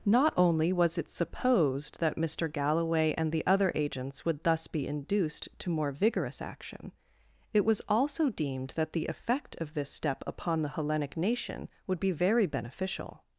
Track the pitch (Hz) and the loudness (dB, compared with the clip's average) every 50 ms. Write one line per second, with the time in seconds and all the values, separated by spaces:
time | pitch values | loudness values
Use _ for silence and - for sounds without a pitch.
0 | - 202 208 240 277 311 - - 180 175 165 156 156 175 185 175 175 165 - 175 | 4 4 4 6 4 4 4 4 4 4 4 2 2 2 4 4 2 2 2 -2
1 | - - - - 170 - - - - 254 254 202 156 139 131 139 147 - - - | -4 -6 -4 -4 -4 -4 -4 -2 2 4 4 4 4 2 2 -2 -4 -6 -4 -2
2 | 170 156 - - 160 156 - - 165 151 - 147 143 147 156 165 165 165 165 160 | -2 -2 0 0 -2 -2 -2 -2 -4 -4 -2 -2 0 2 2 2 2 2 2 2
3 | 160 156 - - 160 156 151 160 - - 190 185 202 185 - - 147 143 - 135 | 2 2 2 0 0 0 0 0 2 2 2 4 2 2 2 0 -2 -2 -2 -4
4 | 127 139 - - - 170 160 143 - 165 165 156 - - - 151 135 - 147 147 | -6 -6 -8 -4 -2 -2 -2 0 2 0 0 0 -2 -4 -4 -2 -2 -2 -4 -4
5 | 139 - 196 208 175 151 - - - - - _ - 180 170 156 151 143 135 147 | -2 -2 0 0 0 0 -2 -6 -10 -12 -12 _ -4 -2 0 0 0 -2 0 2
6 | 190 226 - 190 143 123 - - - - - _ - - - - - - - _ | 0 2 2 0 -2 -2 -4 -6 -8 -8 -8 _ -14 -14 -12 -12 -12 -14 -14 _
7 | _ _ _ _ _ _ _ _ _ _ - 208 - 214 220 - - - 208 226 | _ _ _ _ _ _ _ _ _ _ 0 2 4 4 2 0 2 2 2 2
8 | 262 294 - - 320 269 - - 151 139 131 131 131 135 - - 156 - - 160 | 2 0 2 2 0 0 2 0 -2 0 0 -2 -4 -4 0 -2 -2 0 0 -2
9 | - - - - - - 247 294 - - - - 165 147 156 156 139 - - - | -2 -2 -4 -4 0 0 0 0 -2 -10 -8 -8 -8 -4 -4 -4 -4 -4 -4 -2
10 | - 151 135 - - - - - - 175 165 160 151 143 - - 151 147 151 151 | -2 -2 -2 -2 -6 -8 -8 -4 -2 -2 0 0 0 -2 -2 -2 -2 0 0 0
11 | 147 139 - 160 165 214 247 - - - - 64 - - _ _ _ - 185 - | -2 -2 -2 -2 0 0 0 -2 -4 -8 -8 -8 -10 -12 _ _ _ -4 -2 0
12 | - 190 170 147 175 190 226 240 208 151 - 123 113 120 - - 185 190 - - | 0 -2 0 2 2 2 4 2 2 2 0 -4 -4 -6 -4 -4 -4 -4 -4 -8
13 | - - - - _ _ _ | -8 -10 -12 -16 _ _ _